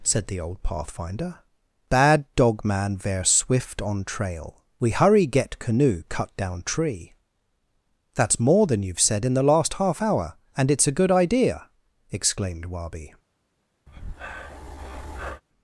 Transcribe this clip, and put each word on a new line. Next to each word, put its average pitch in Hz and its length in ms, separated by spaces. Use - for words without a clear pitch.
said - 240
the 95 120
old 85 240
pathfinder. 95 760
"Bad 143 360
dog 117 300
man 101 320
ver' 95 260
swift - 580
on 101 220
trail. 90 600
We 120 120
hurry 196 340
get 127 340
canoe 113 500
cut - 280
down 90 260
tree!" 131 500
"That's - 240
more 175 280
than 107 160
you've 92 160
said 107 260
in 127 80
the 131 100
last 151 320
half 190 260
hour, 139 360
and 135 140
it's - 160
a 147 40
good 185 200
idea!" 180 580
exclaimed 90 540
Wabi. 85 480